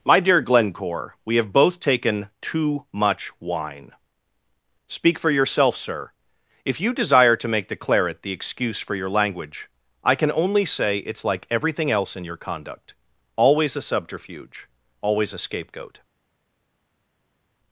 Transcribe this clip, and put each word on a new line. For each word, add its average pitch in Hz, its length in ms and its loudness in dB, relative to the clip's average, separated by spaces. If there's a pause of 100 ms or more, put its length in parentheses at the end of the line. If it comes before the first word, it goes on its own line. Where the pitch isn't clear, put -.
"My 156 160 6
dear 180 220 4
Glencore, 98 840 0
we 117 100 -2
have 107 160 0
both 151 260 4
taken 110 520 -2 (100)
too 151 500 -4
much 101 480 -2
wine." 76 540 -8 (960)
"Speak - 320 0
for 160 120 0
yourself, 139 440 2
sir. 76 380 -8 (520)
If 135 160 -2
you 226 120 0
desire 127 420 6
to 117 140 -4
make 107 180 -2
the - 80 -8
claret 92 480 0
the 98 80 -8
excuse 107 480 -6
for - 160 -6
your 95 160 -4
language, 95 580 -4 (360)
I 131 100 4
can 147 160 0
only 196 340 0
say 104 340 -2
it's - 260 -8
like 98 260 -2
everything 147 400 -2
else 101 240 0
in 92 80 -8
your 85 140 -8
conduct, 78 580 -10 (400)
always 143 400 4
a 135 80 -4
subterfuge, 82 880 -8 (320)
always 104 320 0
a 95 60 -8
scapegoat. - 600 -10 (1700)